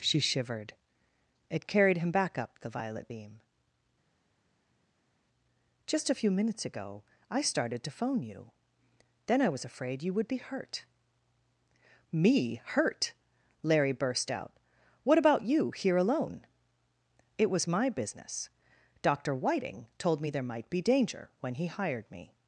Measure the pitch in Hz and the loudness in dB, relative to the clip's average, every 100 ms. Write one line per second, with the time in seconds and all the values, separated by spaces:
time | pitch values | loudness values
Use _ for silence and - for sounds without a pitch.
0 | - 156 - 139 120 113 107 - _ _ | 0 0 0 -2 -4 -8 -10 -18 _ _
1 | _ _ _ _ _ 165 - 208 196 175 | _ _ _ _ _ -8 0 4 6 4
2 | 170 185 185 - 113 _ 117 120 110 110 | 2 0 0 -4 -8 _ -10 -8 -6 -8
3 | - 117 104 107 _ _ _ _ _ _ | -10 -12 -14 -20 _ _ _ _ _ _
4 | _ _ _ _ _ _ _ _ _ _ | _ _ _ _ _ _ _ _ _ _
5 | _ _ _ _ _ _ _ _ - 311 | _ _ _ _ _ _ _ _ -4 -2
6 | - 262 214 185 226 202 127 110 101 101 | 0 2 2 2 0 -2 -8 -8 -10 -12
7 | _ _ _ 240 294 - 120 117 147 - | _ _ _ -2 0 0 -2 -4 -8 -4
8 | 247 262 113 95 107 _ _ _ _ _ | -2 -2 -4 -12 -18 _ _ _ _ _
9 | _ _ - 254 233 135 127 - 127 135 | _ _ 0 2 2 0 -8 -8 -6 -4
10 | 170 190 214 254 - 269 - - - _ | -2 -2 -2 -4 -6 -10 -8 -12 -14 _
11 | _ _ _ _ _ _ _ _ _ _ | _ _ _ _ _ _ _ _ _ _
12 | _ 165 185 262 120 117 - - 320 - | _ 4 4 4 0 -4 -2 0 0 -2
13 | - - _ _ _ _ 156 156 139 127 | -8 -8 _ _ _ _ 2 4 4 2
14 | 131 123 - 113 - _ _ _ _ _ | -2 -2 -4 -6 -8 _ _ _ _ _
15 | 240 320 302 277 202 302 120 - 196 180 | 4 6 8 4 2 2 2 0 2 4
16 | 190 302 165 - - _ _ _ _ _ | 2 2 -2 -6 -16 _ _ _ _ _
17 | _ _ _ - 170 185 - 175 262 - | _ _ _ 0 2 2 0 0 0 -2
18 | 107 - - - - _ _ _ _ _ | -6 -8 -12 -12 -12 _ _ _ _ _
19 | 165 143 - 131 202 330 - - 120 _ | 0 0 -2 -2 0 0 -4 -10 -18 _
20 | 180 156 151 143 123 117 - 180 175 277 | 0 0 0 -2 -4 -6 -4 0 4 4
21 | 220 - - _ 131 127 170 - 190 123 | 2 -2 -16 _ -6 -4 -6 -4 -4 -4
22 | 104 90 85 _ | -8 -16 -18 _